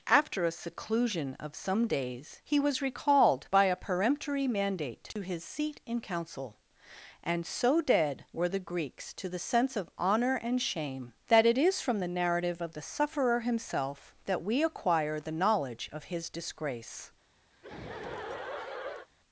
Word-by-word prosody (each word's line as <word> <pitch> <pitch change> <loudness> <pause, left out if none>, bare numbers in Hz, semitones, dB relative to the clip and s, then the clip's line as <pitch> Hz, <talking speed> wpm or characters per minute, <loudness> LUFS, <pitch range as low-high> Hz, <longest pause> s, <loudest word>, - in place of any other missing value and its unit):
After 285 - +5
a 165 - +2
seclusion 170 - -2
of 150 0 -10
some 215 +5 +1
days, 130 - -4
he 290 0 +2
was 285 -2 +1
recalled 270 - +4
by 195 +1 +7
a 185 -1 +3
peremptory 275 +10 0
mandate 200 - -2
to 210 - -6
his 180 -3 -5
seat 300 0 -4
in 235 -1 -3
council; 165 - -6 0.6
and 170 0 -1
so 260 - +3
dead 160 - +2
were 175 +2 0
the 195 - -1
Greeks 175 -6 -6
to 185 - -6
the 180 - -5
sense 240 +6 +1
of 190 -5 -3
honor 225 +8 +3
and 250 +1 -1
shame, 135 - -3
that 225 -1 +8
it 235 +2 +5
is 370 +6 +4
from 240 -6 0
the 180 - -1
narrative 175 0 0
of 170 -1 -5
the 150 - -9
sufferer 280 -5 +1
himself 225 - -3
that 185 -3 -1
we 240 +9 +2
acquire 160 - +1
the 155 +1 -7
knowledge 160 - +1
of 155 0 -10
his 170 -2 -5
disgrace. 150 -8 -7
185 Hz, 150 wpm, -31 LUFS, 160-245 Hz, 0.6 s, that